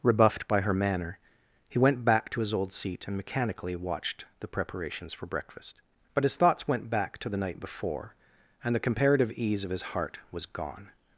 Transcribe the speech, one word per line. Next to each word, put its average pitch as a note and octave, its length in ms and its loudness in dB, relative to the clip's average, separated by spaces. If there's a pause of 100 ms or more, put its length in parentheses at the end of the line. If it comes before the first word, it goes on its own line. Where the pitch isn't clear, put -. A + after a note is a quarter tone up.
Rebuffed A2 440 6
by G2+ 140 2
her G2+ 120 0
manner, F#2 460 0 (500)
he - 80 -4
went B2+ 260 4
back A2+ 280 4
to A#2+ 100 -2
his G#2+ 160 0
old F#2+ 180 0
seat, - 340 -6
and G2+ 100 -4
mechanically G2 580 -4
watched - 520 -6 (140)
the - 80 -8
preparations F2 680 -6
for - 100 -10
breakfast; - 560 -8 (320)
but C#3 120 0
his C3+ 120 2
thoughts - 320 4
went A#2 220 -2
back G#2 260 -2
to - 140 -6
the G2+ 80 -2
night F#2+ 220 -4
before, - 540 -6 (480)
and A#2+ 140 0
the A2 100 0
comparative C3 460 4
ease G#2+ 320 0
of F2+ 60 -6
his - 260 -4
heart E2+ 220 -2 (140)
was F2 160 -8
gone. F2+ 420 -8 (280)